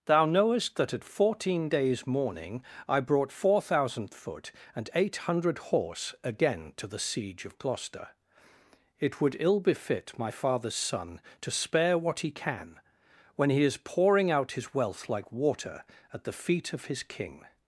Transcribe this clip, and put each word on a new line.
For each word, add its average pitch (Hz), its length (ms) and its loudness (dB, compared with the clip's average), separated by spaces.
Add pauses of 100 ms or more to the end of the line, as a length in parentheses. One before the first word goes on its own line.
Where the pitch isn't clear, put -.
Thou 156 200 6
knowest 202 520 2
that 127 180 0
at - 80 -6
fourteen 185 640 0
days' 135 380 2
morning 117 560 -2 (260)
I 139 120 2
brought 139 300 2
four 196 300 4
thousand 131 520 0
foot - 380 -12 (240)
and - 200 -6
eight 185 220 2
hundred 170 420 0
horse - 640 -2
again 107 540 0
to 113 100 -10
the 104 140 -8
siege 98 440 -6
of - 140 -14
Gloucester. - 520 -6 (920)
It - 200 0
would 143 200 4
ill 196 180 4
befit - 580 0
my 113 140 -2
father's 120 460 -2
son 87 440 -6 (200)
to - 100 -8
spare 170 480 2
what 170 220 -2
he 156 100 -2
can - 500 -8 (540)
when 139 160 2
he 139 120 4
is 139 140 2
pouring 190 540 4
out 143 220 0
his - 220 -8
wealth 113 340 -2
like 104 240 -4
water 113 520 -2 (280)
at 117 120 -10
the 110 80 -4
feet - 400 -2
of 147 140 -10
his 131 160 -6
king. 76 420 -10 (240)